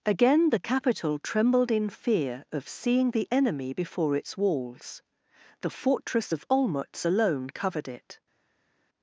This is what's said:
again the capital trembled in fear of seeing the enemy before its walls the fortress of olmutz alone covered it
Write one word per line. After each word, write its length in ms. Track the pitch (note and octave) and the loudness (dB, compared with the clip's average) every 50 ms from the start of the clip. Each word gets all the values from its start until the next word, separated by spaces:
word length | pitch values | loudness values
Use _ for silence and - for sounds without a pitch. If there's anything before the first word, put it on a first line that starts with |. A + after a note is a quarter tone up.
| _ | _
again 460 | G#3+ G3 F3 A#3+ B3 C#4+ D#4 E4+ D#4 | 0 2 4 4 6 6 6 6 4
the 100 | B3 F#3 | 2 0
capital 600 | - - B3 C4 - C4+ A3 - - D#3 D3+ C#3+ | 0 0 -2 0 2 0 0 0 -2 -2 -2 -2
trembled 500 | - - - G#3+ A3 B3 B3 B3 B3+ A#3+ | -6 -2 0 2 2 4 4 2 2 2
in 180 | A3+ G#3+ G#3+ | 0 0 0
fear 580 | G3+ - - - B3 A3+ F3 C#3+ C3 A#2+ C3 - _ | -2 -6 -4 0 0 2 2 0 -2 -4 -8 -10 _
of 160 | - D3 - | -6 -6 -6
seeing 440 | - - - - A#3+ B3 B3+ C4 B3 | -8 -16 -4 0 2 2 2 2 2
the 160 | A3+ A3+ - _ | 0 -2 -2 _
enemy 420 | B3+ C4+ C#4 A#3+ D#3 C#3 C3 B2+ | 0 2 2 2 0 -2 -4 -4
before 440 | C3+ - F3+ - - - E3 D3 C#3+ | -4 -4 -6 -4 -2 -2 0 0 0
its 200 | C#3+ - - - | -2 -2 -6 -4
walls 680 | F#3+ G3+ G3 E3 C3+ B2 B2 B2 - - - - - _ _ _ _ _ _ _ _ - - _ _ | -2 0 0 0 0 -4 -6 -12 -14 -16 -18 -18 -18 _ _ _ _ _ _ _ _ -20 -20 _ _
the 80 | - E3 | -8 -6
fortress 640 | - - - C4 C#4 - _ - - A#3 - - | -6 -2 0 0 0 0 _ -2 -2 -2 0 -2
of 160 | E3 D3 - _ | -6 -6 0 _
olmutz 560 | C4 C4+ C4+ G#3+ D3 C#3 - _ - - | 0 0 2 0 -2 -4 -4 _ -12 -4
alone 460 | - E3+ F3+ G#3 A3+ G3 D3+ C3 C3 C3 | -2 0 2 2 2 0 0 -2 -6 -8
covered 400 | - - - F#3+ E3+ D#3+ C#3+ C3+ | -8 -6 -6 -4 -4 -4 -8 -8
it 320 | B2 B2 _ _ - - _ _ _ _ _ _ _ _ _ _ _ _ _ _ _ _ | -12 -12 _ _ -20 -20 _ _ _ _ _ _ _ _ _ _ _ _ _ _ _ _